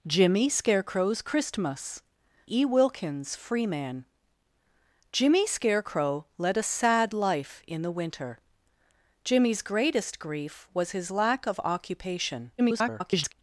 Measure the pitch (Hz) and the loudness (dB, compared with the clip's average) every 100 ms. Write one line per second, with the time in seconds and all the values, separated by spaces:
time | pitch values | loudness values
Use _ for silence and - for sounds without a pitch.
0 | 165 160 180 196 269 - - 196 190 190 | 0 4 6 6 2 2 2 2 0 -2
1 | 185 226 - 302 - - 165 139 - - | 0 -2 -2 -2 -2 -4 -4 -4 -12 -14
2 | _ _ _ _ - 226 277 254 262 - | _ _ _ _ -4 0 4 4 4 2
3 | 160 143 139 - - 233 220 151 135 131 | -6 -6 -8 -12 -4 -2 0 -2 -4 -8
4 | - _ _ _ _ _ _ _ _ _ | -12 _ _ _ _ _ _ _ _ _
5 | _ - 269 359 427 - 233 208 208 170 | _ 2 4 4 2 0 2 0 0 -2
6 | 147 143 - - 175 208 214 - 233 226 | 0 -2 -8 -4 0 0 -2 0 2 4
7 | 226 214 196 156 135 - - 165 170 175 | 2 0 0 0 -4 -16 -10 -6 -4 -4
8 | 170 - 127 117 _ _ _ _ _ _ | -6 -6 -10 -12 _ _ _ _ _ _
9 | _ _ - 254 240 214 - 208 294 262 | _ _ 2 4 4 2 -2 0 2 0
10 | - - 156 151 147 - - 180 175 190 | -2 -10 -8 -6 -6 -12 -6 -2 -2 -4
11 | 175 196 220 262 - 190 - 175 - 175 | -4 0 0 0 -2 -2 -2 -4 -4 -8
12 | 185 180 - 123 120 - 247 226 - 208 | -6 -4 -4 -6 -10 2 2 2 -2 -4
13 | - 185 147 - | 0 0 0 -8